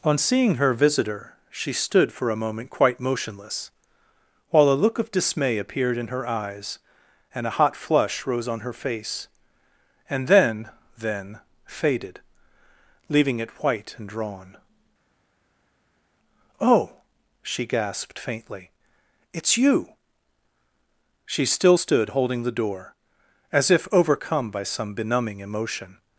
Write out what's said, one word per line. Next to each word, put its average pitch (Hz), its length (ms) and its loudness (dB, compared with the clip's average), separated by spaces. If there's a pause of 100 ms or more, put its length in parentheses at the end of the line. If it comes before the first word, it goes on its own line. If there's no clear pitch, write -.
On 151 140 2
seeing 247 380 2
her 131 180 2
visitor 113 600 0 (180)
she - 220 -8
stood 151 380 2
for 120 200 -4
a 110 100 -2
moment 110 300 -6
quite 127 280 4
motionless 117 680 -6 (800)
while 147 200 6
a 139 120 2
look 226 160 2
of 151 140 -4
dismay 139 480 0
appeared 123 380 -2
in 120 100 -6
her 127 180 -6
eyes 104 540 -6 (560)
and 117 100 -4
a 113 120 -4
hot 147 180 4
flush - 500 0
rose 120 220 -2
on 113 140 -4
her 117 120 -8
face - 540 -8 (840)
and 131 180 -4
then 123 420 4 (280)
then 107 400 -6 (280)
faded, 123 540 -4 (920)
leaving 139 300 2
it - 240 -8
white 117 360 -2
and 104 100 -12
drawn. 101 480 -10 (2000)
"Oh!" 220 380 4 (440)
she - 240 -6
gasped 107 540 -4
faintly. 110 540 -10 (600)
"It's - 240 -2
you!" 240 360 2 (1300)
She - 220 -4
still 180 320 4
stood 117 340 0
holding 123 340 -2
the 120 80 -2
door, 104 440 -6 (560)
as 143 180 2
if 175 220 4
overcome 147 580 2
by 101 140 -6
some 104 300 -6
benumbing 110 460 -2
emotion. 101 580 -8 (200)